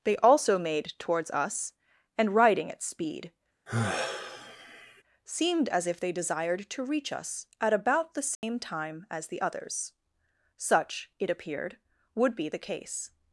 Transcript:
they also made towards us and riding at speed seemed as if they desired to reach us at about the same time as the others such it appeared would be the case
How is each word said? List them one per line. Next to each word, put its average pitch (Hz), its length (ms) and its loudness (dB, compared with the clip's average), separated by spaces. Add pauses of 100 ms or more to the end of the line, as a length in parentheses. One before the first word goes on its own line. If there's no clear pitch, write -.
they 214 140 2
also 233 400 8
made 156 400 -2
towards 165 340 -2
us - 420 -2 (440)
and 208 180 2
riding 202 360 6
at - 100 -12
speed - 500 -8 (1900)
seemed 339 440 0
as 175 180 0
if 175 140 -4
they 180 120 -2
desired 170 580 -2
to 269 140 -6
reach 285 280 -4
us - 340 -8 (140)
at 220 120 4
about 262 420 2
the 285 80 -4
same 240 360 -4
time 160 520 -8
as 160 180 -8
the - 120 -8
others - 520 -4 (640)
such - 600 2
it 180 120 -2
appeared 170 480 -6 (360)
would 233 200 2
be 156 140 -2
the 165 100 -4
case - 520 -8 (220)